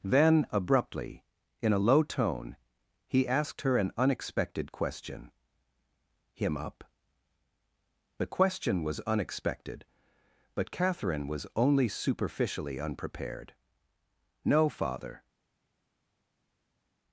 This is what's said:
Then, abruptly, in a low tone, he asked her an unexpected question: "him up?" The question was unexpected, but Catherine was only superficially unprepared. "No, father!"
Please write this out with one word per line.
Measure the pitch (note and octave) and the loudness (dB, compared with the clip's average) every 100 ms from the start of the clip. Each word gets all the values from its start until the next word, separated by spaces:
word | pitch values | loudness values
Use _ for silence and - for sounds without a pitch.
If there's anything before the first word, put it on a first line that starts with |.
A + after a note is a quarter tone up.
Then, | G2 C3 D#3+ D#3+ - | 2 4 6 4 4
abruptly, | G2+ F2+ C3 - D#2 A1+ A1 _ _ _ _ | -2 2 2 2 -6 -6 -10 _ _ _ _
in | A2 | 2
a | G2+ | 4
low | G2+ C#3+ | 6 4
tone, | D#3 - G#2 B1 A#1 B1+ _ _ _ _ _ | 4 0 0 -2 -8 -14 _ _ _ _ _
he | B2+ B2 | 0 2
asked | C3+ D3+ - | 0 -2 -4
her | C#3 B2 | 0 2
an | F#2+ - | 0 2
unexpected | C3+ C3 - - F2+ - C#2+ | 0 0 -4 -4 -2 -4 -6
question: | - C#2+ - - A1+ A#1+ _ _ _ _ _ _ _ _ _ _ | -4 -4 -4 -12 -12 -14 _ _ _ _ _ _ _ _ _ _
"him | _ G2 D2 | _ -2 -2
up?" | D2 _ - _ _ _ _ _ _ _ _ _ _ _ _ _ | -4 _ -20 _ _ _ _ _ _ _ _ _ _ _ _ _
The | F#2 | -4
question | - F#3+ - - F#2+ | 2 2 2 0 0
was | D#2 D2 | 0 -2
unexpected, | - A2 F2 - - - - A1+ - _ _ _ _ _ _ | -2 -2 -2 -4 -4 -4 -10 -12 -14 _ _ _ _ _ _
but | - F#2+ | -6 -6
Catherine | - F#3 F3 G2 D2+ C#2+ | -2 -2 0 -2 -2 -2
was | D2+ - | -4 -4
only | - C3+ C#3 A#2+ | 0 4 4 2
superficially | - - A#2 F#2+ - B2 - C#2+ C2+ | 0 -2 0 -2 -2 -4 -2 -6 -4
unprepared. | D#2 C#2 D2 - B1 A1+ A#1 _ _ _ _ _ _ _ _ _ | -6 -6 -8 -6 -8 -8 -14 _ _ _ _ _ _ _ _ _
"No, | - D3+ D#3 | 2 4 4
father!" | - C2+ B1+ A#1+ A1+ _ _ _ _ _ _ _ _ _ _ _ _ _ _ _ _ _ _ _ | 0 -4 -4 -8 -12 _ _ _ _ _ _ _ _ _ _ _ _ _ _ _ _ _ _ _